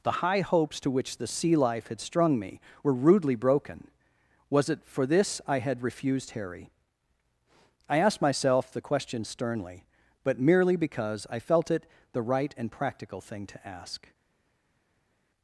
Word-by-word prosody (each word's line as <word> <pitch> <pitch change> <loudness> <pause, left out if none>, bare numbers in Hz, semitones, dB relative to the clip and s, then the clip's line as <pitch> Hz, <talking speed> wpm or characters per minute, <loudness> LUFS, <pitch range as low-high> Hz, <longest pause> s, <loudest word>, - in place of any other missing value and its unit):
The - - +1
high 185 +3 +1
hopes 165 -4 +1
to 145 - -2
which 130 -1 -3
the 120 - -7
sea 165 +9 +2
life 115 -7 +1
had 115 -2 -9
strung 165 +1 +2
me 95 -4 -11 0.2
were 145 -1 +3
rudely 145 +1 +5
broken, 130 - 0 0.6
was 145 +3 +3
it 155 - -2
for 135 - -2
this 185 +9 +2
I 140 -2 +1
had 130 -2 -4
refused 135 +2 -3
Harry? 95 -7 -11 1.2
I 145 - +2
asked 215 -3 +3
myself 130 -3 +2
the 120 - -7
question 130 -4 -4
sternly, 100 -7 -7 0.4
but 130 -3 -1
merely 180 +6 +5
because 110 - -4
I 115 - -5
felt 165 +6 +1
it 165 0 -1 0.3
the 125 - -2
right 130 +4 -1
and 115 -4 -7
practical - - -7
thing 100 -1 -12
to - - -18
ask. - - -12
135 Hz, 160 wpm, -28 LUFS, 115-155 Hz, 1.2 s, rudely